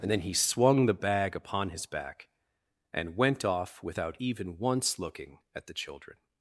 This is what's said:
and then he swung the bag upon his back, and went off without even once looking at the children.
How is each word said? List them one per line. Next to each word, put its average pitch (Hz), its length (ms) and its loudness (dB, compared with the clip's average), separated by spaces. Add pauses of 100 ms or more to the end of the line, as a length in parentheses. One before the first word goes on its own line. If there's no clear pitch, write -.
and 98 100 0
then 104 120 4
he 92 120 -4
swung 131 520 6
the 110 80 4
bag 98 420 0
upon 98 340 -2
his 82 160 -8
back, 71 440 -8 (640)
and 85 240 -4
went 131 280 2
off 90 380 -2
without 85 360 -6
even 104 400 -6
once 127 400 0
looking 73 400 -10 (160)
at - 120 -10
the - 60 -14
children. - 440 -12 (240)